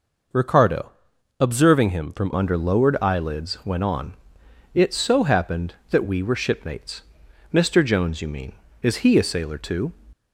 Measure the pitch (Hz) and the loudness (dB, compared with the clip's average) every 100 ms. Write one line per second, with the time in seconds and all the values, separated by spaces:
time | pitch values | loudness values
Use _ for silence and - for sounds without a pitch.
0 | _ _ _ 127 123 151 110 80 - _ | _ _ _ -2 4 4 4 2 -8 _
1 | _ _ _ _ 127 120 160 147 107 90 | _ _ _ _ -2 4 4 6 2 0
2 | 73 - 98 76 95 87 87 101 135 135 | -6 -4 -4 -2 0 0 0 2 2 2
3 | 95 92 80 76 82 - 101 87 98 76 | 0 -2 -2 -6 -8 -10 -6 -2 -2 -4
4 | 76 - - - - - _ - 180 - | -8 -14 -20 -20 -20 -20 _ 0 0 0
5 | - 254 175 98 87 85 85 - _ 156 | 0 0 2 0 0 -4 -4 -10 _ -2
6 | 101 92 98 123 - 110 82 69 - - | 0 -4 -2 -4 -2 -4 -4 -12 -12 -18
7 | _ _ - _ - 165 170 175 135 98 | _ _ -20 _ -4 -2 2 0 2 0
8 | 87 80 78 71 65 - _ _ 120 - | 0 -4 -8 -8 -12 -16 _ _ -4 0
9 | 247 190 - 87 78 76 - 85 147 - | 4 4 2 -4 -6 -8 -6 -4 -4 -8
10 | - - _ | -20 -20 _